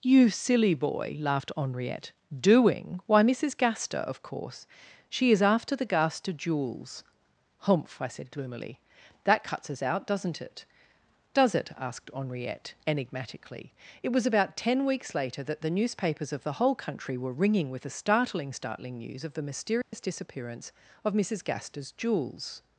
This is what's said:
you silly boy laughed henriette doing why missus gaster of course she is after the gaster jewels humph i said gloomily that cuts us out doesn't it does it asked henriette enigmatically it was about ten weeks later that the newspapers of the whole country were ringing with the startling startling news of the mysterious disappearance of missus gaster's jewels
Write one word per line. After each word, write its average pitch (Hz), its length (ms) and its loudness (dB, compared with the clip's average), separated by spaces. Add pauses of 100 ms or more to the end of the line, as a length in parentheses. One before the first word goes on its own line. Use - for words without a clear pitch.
you 254 280 8
silly 220 420 4
boy 147 460 -2
laughed 143 360 0
henriette 127 560 -4 (260)
doing 185 680 6
why 214 160 6
missus 262 320 2
gaster - 460 -2
of - 240 -6
course - 420 -10 (460)
she 254 180 2
is 202 140 6
after 220 320 2
the 254 100 -4
gaster 165 480 0
jewels 143 720 -4 (560)
humph - 420 2
i 127 60 -4
said 131 240 -12
gloomily 123 480 -10 (460)
that 208 180 4
cuts - 260 -8
us 143 140 -6
out 143 240 -2
doesn't 190 340 -2
it - 240 -14 (680)
does 254 180 6
it - 240 0
asked 123 380 -10
henriette 123 580 -8 (140)
enigmatically 135 880 -6 (280)
it 254 100 -2
was 240 140 2
about 202 320 2
ten 262 300 0
weeks 262 260 -2
later 139 300 -4
that 120 180 -4
the 156 80 -2
newspapers 175 640 -2
of 139 80 -6
the 143 120 -4
whole 254 220 2
country - 400 -8
were 127 180 -6
ringing 180 360 2
with 131 140 -8
the 139 80 -8
startling 202 640 -2
startling 123 460 -8
news 127 260 -10
of 147 80 -10
the 156 80 -6
mysterious 214 580 -4
disappearance 123 720 -10 (320)
of 190 100 0
missus 202 280 0
gaster's - 500 -8
jewels - 680 -4 (160)